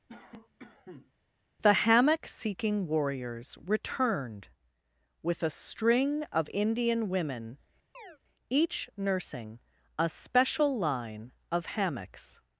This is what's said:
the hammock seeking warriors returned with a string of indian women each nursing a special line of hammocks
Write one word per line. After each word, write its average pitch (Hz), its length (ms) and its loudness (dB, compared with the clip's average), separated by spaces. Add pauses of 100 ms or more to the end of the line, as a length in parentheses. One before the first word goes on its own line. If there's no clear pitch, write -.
(1600)
the 202 220 6
hammock 254 420 6
seeking 208 600 -2
warriors 135 760 -2
returned 170 840 -2 (720)
with 165 220 0
a 160 80 0
string 269 720 0 (100)
of 160 220 2
indian 226 520 2
women 135 520 -2 (880)
each 302 480 0
nursing 147 600 -4 (400)
a 165 100 2
special 262 720 2
line 120 540 -2 (200)
of 170 140 0
hammocks - 760 -6 (180)